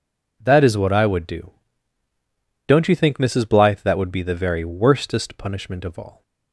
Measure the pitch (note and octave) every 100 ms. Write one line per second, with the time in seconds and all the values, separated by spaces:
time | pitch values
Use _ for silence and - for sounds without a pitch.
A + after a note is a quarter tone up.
0 | _ _ _ _ A2 D3 C#3 G#2+ F#2+ G2+
1 | G#2+ F#2 E2 E2+ E2+ _ _ _ _ _
2 | _ _ _ _ _ _ - D3 E3 E3+
3 | D#3 C3 C3 B2+ A2 G#2 G#2 G2+ G#2 F2+
4 | F#2 F#2 F2+ E2+ F2+ E2 E2+ F2 A#2+ C#3
5 | - A2+ - - G2+ G2 - F#2 F2+ -
6 | - _ _ _ _